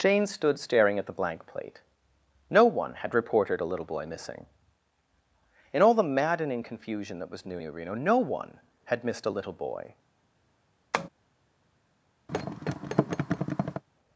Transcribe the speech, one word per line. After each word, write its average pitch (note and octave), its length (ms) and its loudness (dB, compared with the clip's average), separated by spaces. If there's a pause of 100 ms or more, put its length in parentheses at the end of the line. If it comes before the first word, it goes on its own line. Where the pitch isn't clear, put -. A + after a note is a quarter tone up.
Jane G3+ 240 4
stood D3+ 340 0
staring G#2 380 4
at G2 80 -4
the - 60 -8
blank F2 340 -6
plate. - 380 -14 (680)
No G#3 160 8
one A2+ 300 0
had - 180 -6
reported G#2 480 2
a E2+ 40 0
little E2+ 200 -4
boy D#2 220 -6
missing. - 400 -12 (1300)
In D#3 100 6
all A3+ 100 10
the G3+ 180 2
maddening C#3+ 520 0
confusion G#2+ 560 -8
that E2+ 100 -8
was F2+ 160 -14
New F2+ 160 -8
New D#2 140 -8
Reno, E2+ 220 -8
no E3 220 2
one - 440 -2 (240)
had A#2 180 -2
missed A#2 240 -4
a G#2+ 60 2
little F#2+ 240 -4
boy. A1+ 400 -8 (4000)